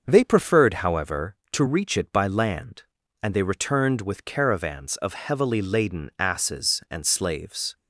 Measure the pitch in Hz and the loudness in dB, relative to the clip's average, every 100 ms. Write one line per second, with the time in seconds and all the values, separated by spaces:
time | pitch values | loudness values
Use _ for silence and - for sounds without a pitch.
0 | - 185 254 202 - 170 123 - 90 82 | 6 6 6 2 6 6 6 4 -2 -2
1 | 73 73 85 - _ - 135 160 202 - | -2 -6 -6 -10 _ -2 0 0 -2 -4
2 | 82 - 98 101 110 82 - - _ _ | 0 0 2 0 0 -2 -10 -20 _ _
3 | _ _ 107 101 95 95 - 139 135 127 | _ _ -2 0 0 -2 0 0 2 0
4 | 98 98 - - 139 95 80 71 69 - | -4 -6 -6 -2 0 0 -4 -8 -10 -6
5 | 98 - - 143 135 113 95 110 107 87 | -6 -6 -6 -2 0 0 0 0 0 -4
6 | 71 - 95 87 - 107 - - - 82 | -10 -4 -2 -2 -4 -4 -4 -4 -6 -6
7 | 73 - 92 73 78 - - - | -2 0 -2 -4 -8 -8 -10 -10